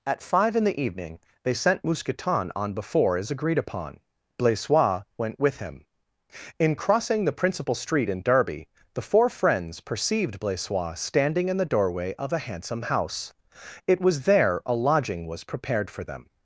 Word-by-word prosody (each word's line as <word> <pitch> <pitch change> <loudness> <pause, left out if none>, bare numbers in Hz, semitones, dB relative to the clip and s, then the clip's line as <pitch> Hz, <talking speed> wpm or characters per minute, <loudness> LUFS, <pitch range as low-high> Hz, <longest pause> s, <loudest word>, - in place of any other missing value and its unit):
At 140 0 -3
five 210 +6 +3
in 230 - +3
the 195 -8 +1
evening 90 - -6 0.2
they 125 - +1
sent 180 +9 +2
Mousqueton 165 +2 -2
on 100 0 -3
before 90 - +1
as 95 +4 -5
agreed 155 +3 0
upon. - - -7 0.4
Blaisois 115 -3 +3
went 115 +1 -5
with 140 0 +2
him. 70 -4 -11 0.7
In 155 -2 +3
crossing 220 - +1
the - - +3
principal 175 -9 -1
street 125 -1 -1
in 95 -2 -4
Derby - - +2 0.3
the - - -5
four 230 +4 +5
friends 90 - 0
perceived 175 - -2
Blaisois 95 -4 -3
standing 155 - +1
in 185 - -1
the 190 -4 0
doorway 90 -5 0
of 140 +3 -6
a 165 - +1
handsome 115 - -7
house. - - -3 0.5
It 185 0 +3
was 180 -8 +2
there 195 - +5
a 125 - 0
lodging 120 - +1
was 85 +1 -9
prepared - - -3
for - - -9
them. - - -13
135 Hz, 170 wpm, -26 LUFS, -, 0.7 s, four